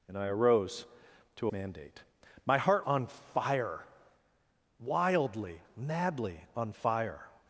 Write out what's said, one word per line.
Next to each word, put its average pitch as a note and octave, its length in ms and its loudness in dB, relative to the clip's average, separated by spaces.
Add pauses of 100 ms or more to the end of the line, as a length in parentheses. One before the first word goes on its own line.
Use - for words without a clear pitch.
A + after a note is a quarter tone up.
and F#2+ 100 -10
I G2+ 100 -2
arose G#2 580 4 (520)
to A2+ 140 0
mandate. F#2 520 -10 (420)
My C3+ 140 4
heart F#3+ 280 2
on C3+ 260 0
fire A#2+ 800 -4 (920)
wildly, B2 840 0 (160)
madly C3+ 680 -2 (100)
on A2+ 180 -4
fire. A2+ 580 -2 (200)